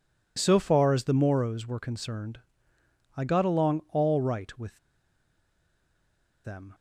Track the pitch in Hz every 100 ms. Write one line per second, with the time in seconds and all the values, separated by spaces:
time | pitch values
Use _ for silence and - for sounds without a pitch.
0 | _ _ _ - - 190 - 151 139 135
1 | 135 135 143 139 117 113 113 123 - 113
2 | - 110 107 113 _ _ _ _ _ _
3 | _ - 135 170 190 165 156 151 _ 151
4 | 151 151 131 113 95 - 110 _ _ _
5 | _ _ _ _ _ _ _ _ _ _
6 | _ _ _ _ 113 95 98 98